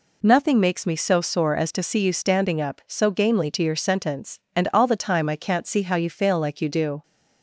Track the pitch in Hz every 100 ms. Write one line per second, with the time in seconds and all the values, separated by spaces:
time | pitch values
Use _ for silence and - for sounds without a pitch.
0 | _ _ 208 262 302 247 185 180 180 160
1 | - 180 175 175 156 147 160 - 170 220
2 | 190 175 - 190 190 156 147 - _ -
3 | 214 185 208 226 151 - 165 160 - 190
4 | 160 139 - - _ - 180 208 240 226
5 | - 175 151 151 - 175 - 208 185 175
6 | 170 - 196 175 151 - 151 160 156 143
7 | _ _ _ _